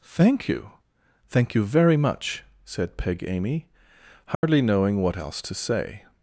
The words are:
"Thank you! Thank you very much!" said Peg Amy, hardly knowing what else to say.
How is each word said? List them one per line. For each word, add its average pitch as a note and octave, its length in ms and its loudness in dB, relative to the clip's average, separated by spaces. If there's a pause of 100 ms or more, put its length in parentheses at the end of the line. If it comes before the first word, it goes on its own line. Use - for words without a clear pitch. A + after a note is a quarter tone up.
"Thank - 480 2
you! B1+ 220 -6 (560)
Thank B2 280 0
you A2 100 2
very D#3 320 4
much!" - 480 -4 (180)
said - 320 -8
Peg F2 320 -4
Amy, F#2+ 400 -4 (600)
hardly D#3 340 2
knowing G2+ 400 2
what F2+ 160 0
else D#2 240 -10
to - 120 -12
say. G2+ 500 -6 (200)